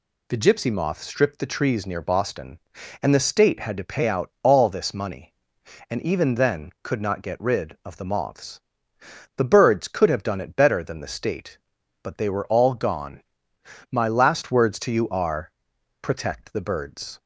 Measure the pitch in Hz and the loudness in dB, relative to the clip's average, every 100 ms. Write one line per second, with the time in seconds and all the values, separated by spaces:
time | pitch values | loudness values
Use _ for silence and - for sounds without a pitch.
0 | _ _ _ 117 135 226 131 101 78 76 | _ _ _ 2 4 4 0 -2 -4 -6
1 | - - 143 _ 135 - 139 113 98 85 | -12 0 0 _ -8 -2 0 0 -4 -6
2 | 76 92 104 - 65 78 _ - - - | -2 -2 -2 -10 -14 -18 _ -20 -20 -4
3 | 139 139 - - 208 - - 98 92 - | 2 2 2 4 4 4 -6 -8 -6 -2
4 | 117 92 - _ 127 139 113 85 - 101 | -2 -2 -6 _ 4 4 4 0 -8 -6
5 | 98 67 82 _ _ _ - - - 120 | -8 -10 -18 _ _ _ -20 -20 -8 -6
6 | 165 185 147 117 127 85 76 _ - 113 | -2 0 0 2 0 0 -10 _ -6 -4
7 | 104 - 98 85 110 113 80 - 98 - | -2 -4 -6 -6 -2 -2 -4 -14 -18 -12
8 | 95 101 60 - - - _ _ _ _ | -6 -4 -6 -12 -18 -20 _ _ _ _
9 | - - - - 127 202 151 95 - - | -20 -20 -16 -4 4 8 8 4 -4 2
10 | 196 123 110 95 80 - 143 98 82 82 | 2 2 -2 -6 -6 2 4 4 -4 -10
11 | 71 - 113 73 - - _ _ _ _ | -10 -6 -6 -6 -12 -20 _ _ _ _
12 | 98 - 104 98 - 113 127 127 113 80 | -14 -4 -4 -2 0 2 2 2 -4 -4
13 | 71 71 _ _ _ _ - - _ 123 | -8 -14 _ _ _ _ -20 -20 _ -2
14 | 113 117 131 165 - 127 113 - - 113 | 0 4 4 4 0 4 4 2 -2 -2
15 | 113 92 85 78 80 _ _ _ _ _ | 0 -2 -2 -4 -8 _ _ _ _ _
16 | - - 104 - - 107 90 85 71 - | -6 -4 -4 -6 -8 -8 -4 -4 -6 -12
17 | - - | -16 -16